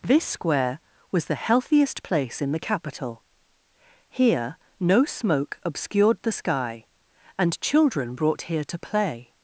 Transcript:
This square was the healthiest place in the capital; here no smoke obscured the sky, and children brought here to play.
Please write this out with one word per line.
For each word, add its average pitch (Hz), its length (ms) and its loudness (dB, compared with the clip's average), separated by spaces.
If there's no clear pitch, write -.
This 233 220 4
square 139 560 0
was 175 140 0
the 151 120 -2
healthiest 262 680 2
place 139 380 -2
in 139 120 0
the 165 120 -4
capital; 135 560 -6
here 165 500 0
no 190 240 4
smoke 156 600 -2
obscured 202 580 0
the 226 100 -2
sky, 123 560 -4
and 170 220 2
children 165 540 0
brought 151 360 -2
here 156 160 -2
to - 120 -8
play. 156 540 -4